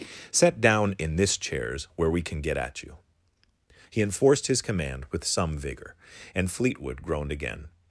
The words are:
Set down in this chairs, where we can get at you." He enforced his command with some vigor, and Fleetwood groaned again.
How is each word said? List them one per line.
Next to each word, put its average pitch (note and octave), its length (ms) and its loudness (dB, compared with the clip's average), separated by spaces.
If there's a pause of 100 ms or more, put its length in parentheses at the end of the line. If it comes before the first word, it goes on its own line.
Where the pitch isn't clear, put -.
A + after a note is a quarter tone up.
(300)
Set E3+ 300 4
down G#2+ 380 6
in D#2 160 -2
this G2 220 4
chairs, C2 580 -6
where E2 140 2
we E2+ 120 2
can D#2+ 200 -6
get C#2+ 160 -2
at C2 260 -6
you." - 140 -18 (920)
He A2+ 120 0
enforced C3+ 460 4
his C3 140 2
command C#2 500 -4
with - 140 -4
some D#2+ 320 -2
vigor, C#2 380 -10 (380)
and F#2 160 0
Fleetwood C#2 520 -2
groaned D2 300 -4
again. C#2 360 -8 (240)